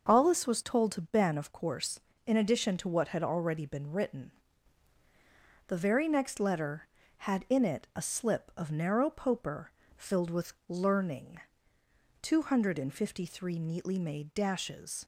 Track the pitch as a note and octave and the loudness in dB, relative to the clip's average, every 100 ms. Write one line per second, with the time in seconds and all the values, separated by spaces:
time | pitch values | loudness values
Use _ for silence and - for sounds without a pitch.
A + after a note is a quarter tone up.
0 | - A3+ D#4+ F4 - A3+ - A#3+ A3 - | 8 8 8 4 0 -2 0 2 2 -2
1 | D#3+ A3 F#3 D3 D3 - E3+ B2 - - | 0 4 4 0 -6 -6 -6 -4 -6 -8
2 | _ _ - A3 G#3 A#3 A3 F3+ F#3+ E3+ | _ _ 0 2 4 2 2 -2 0 0
3 | D3 E3+ D3 E3+ E3 D#3+ D3 C#3+ C#3+ F3 | 0 0 0 0 0 -2 -4 -6 -6 -4
4 | G#3 C#3 B2+ _ _ _ _ _ _ _ | -4 -6 -14 _ _ _ _ _ _ _
5 | _ _ _ - - - - F3+ G3+ A#3 | _ _ _ -20 -20 -20 -6 -2 2 2
6 | D#4+ D4 C4 - G3 E3+ D3 D3+ - _ | 4 2 0 -2 0 0 -2 -6 -14 _
7 | _ _ - F#3+ - C4+ G#3+ C3 - - | _ _ -2 -2 2 2 2 0 -8 -8
8 | - - A#3 E3+ - - D#3 D3+ E3+ A3 | -6 -2 0 0 -2 -10 -4 -2 0 2
9 | D4 - C4 A#3+ D3 D3 D3 _ _ - | 0 0 -2 0 -2 -8 -12 _ _ -20
10 | - F#3+ E3+ E3+ E3+ - - F3 F#3+ G3 | -2 0 0 -2 -4 -12 -10 0 2 2
11 | F#3 B2+ C3 E3+ - _ _ _ _ _ | 0 -6 -12 -20 -20 _ _ _ _ _
12 | _ _ - D#4+ D4+ C4 G3 D3+ C3+ - | _ _ 0 0 4 2 2 0 -4 -2
13 | G#3+ - F3 - F3+ E3+ D#3+ E3+ - F#3+ | -4 -4 -8 -6 -4 -4 -2 -4 -2 -2
14 | E3 D3 D3 - G3 F#3 - - - - | -2 -4 -6 -2 0 -2 -6 -10 -12 -12